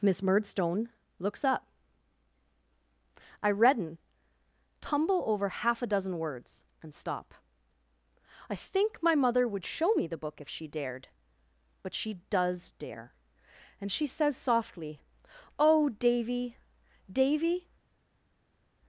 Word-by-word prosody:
Miss 195 -2 +3
Murdstone 195 +1 +1 0.3
looks 200 +9 -2
up. 265 -1 +2 1.8
I 210 - +5
redden, 205 - +4 0.8
tumble 320 +6 +1
over 205 -2 +1
half 235 +5 0
a 245 - -1
dozen 190 -4 0
words, 150 -7 -6 0.2
and 155 -2 -13
stop. - - -6 1.1
I - - -2
think 410 +3 -1
my 335 -1 +5
mother 250 -3 +4
would 200 -5 -5
show 335 - +2
me 295 - +1
the 165 - -6
book 150 -1 -8
if 145 - -13
she 160 - -6
dared, 135 -4 -6 0.7
but 190 - -8
she 215 -5 -3
does 180 -3 0
dare, - - -11 0.7
and 200 -1 -4
she 300 - +2
says 295 0 +2
softly: 175 - -1 0.6
'Oh, 305 0 +6
Davy, 240 +2 0 0.5
Davy! 305 - +2
215 Hz, 120 wpm, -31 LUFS, 180-270 Hz, 1.8 s, Oh